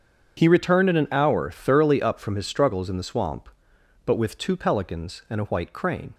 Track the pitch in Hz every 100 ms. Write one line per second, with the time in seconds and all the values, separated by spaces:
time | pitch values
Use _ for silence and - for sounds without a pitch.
0 | _ _ _ - 165 170 - 180 190 165
1 | 143 139 147 101 71 - - 139 151 139
2 | 113 - - 101 92 - 143 95 90 92
3 | - 123 87 65 - _ _ _ _ _
4 | - 107 110 - - 185 190 120 92 82
5 | 82 - _ 104 104 95 85 - 185 131
6 | 139